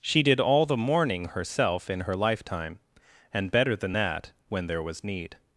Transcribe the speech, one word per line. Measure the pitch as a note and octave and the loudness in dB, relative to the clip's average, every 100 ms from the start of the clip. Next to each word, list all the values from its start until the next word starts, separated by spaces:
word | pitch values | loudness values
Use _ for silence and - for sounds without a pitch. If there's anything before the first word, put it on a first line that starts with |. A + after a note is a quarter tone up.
She | - D#3 | 2 4
did | C#3 C3 | 6 4
all | B2 C#3+ | 6 4
the | D3+ | 4
mourning | B2+ A#2+ E3 D3 F2+ E2+ | 0 2 2 0 -2 -4
herself | - F2 - A2 F2+ - | -6 -4 0 0 0 -4
in | F#2 | -4
her | F#2 | -2
lifetime, | F#2 G#2+ A2 - F2 D#2+ E2+ _ _ _ - _ | 0 0 0 -4 -6 -6 -12 _ _ _ -20 _
and | G2+ F#2+ | -4 0
better | A#2 C3 | 2 2
than | G#2 F#2+ | 0 -2
that | G2+ G2 D#2 - _ _ | 0 -2 -4 -10 _ _
when | G2 F2 | -4 -2
there | E2 | -4
was | D#2+ D#2+ | -4 -8
need. | G#2 F#2+ E2 - _ | -8 -8 -10 -16 _